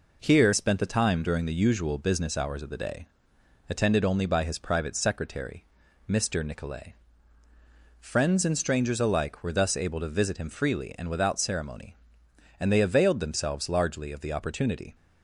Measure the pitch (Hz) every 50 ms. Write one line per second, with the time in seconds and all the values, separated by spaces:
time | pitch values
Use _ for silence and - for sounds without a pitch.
0 | _ _ _ _ - - 151 156 123 104 104 - - 107 101 92 101 - - 113
1 | 117 110 92 82 82 87 85 85 85 82 82 85 101 120 117 101 85 76 73 73
2 | - 95 95 82 82 78 - - 69 71 71 71 73 67 69 - - 50 50 -
3 | - _ _ _ _ _ _ _ _ _ _ _ _ - - - 107 104 107 107
4 | 95 95 92 98 95 87 87 82 82 82 80 - - - 87 85 78 71 - -
5 | - 107 104 - - - - 73 65 - - 82 _ _ _ _ _ _ _ _
6 | _ - 98 110 - - - 87 78 76 71 - - 71 67 65 - 90 - _
7 | _ _ _ _ _ _ _ _ - _ - - - - - - - - - _
8 | - - - 120 135 170 185 190 180 165 160 147 - - 135 127 123 117 120 110
9 | 120 110 98 80 73 73 - - - 87 78 98 98 95 - 69 87 87 80 80
10 | 82 78 76 95 104 98 90 - 82 80 - - 143 147 117 76 65 - - -
11 | 87 85 85 82 95 98 - - - - 98 85 76 69 60 50 - - - _
12 | - _ _ _ _ _ _ _ _ - _ _ 90 98 104 107 104 92 92 139
13 | 180 196 170 107 80 78 78 - - 76 71 73 - - 85 90 87 82 - 78
14 | 73 73 73 73 - 76 76 73 - 80 - - 135 120 85 - - - - _
15 | _ _ _ _